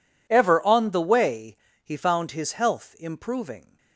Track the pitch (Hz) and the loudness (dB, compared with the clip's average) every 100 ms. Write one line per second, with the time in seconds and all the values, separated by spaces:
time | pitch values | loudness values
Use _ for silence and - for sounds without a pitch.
0 | _ _ _ 233 190 165 202 233 220 180 | _ _ _ 2 4 2 4 2 2 -2
1 | 165 240 175 113 110 _ _ _ _ 147 | 2 2 2 -2 -12 _ _ _ _ -4
2 | 180 170 170 151 151 - 233 139 - _ | -2 -2 -4 -8 -8 -2 -2 -2 -10 _
3 | 165 156 - 254 165 104 69 _ _ | -12 -10 -8 -8 -8 -14 _ _ _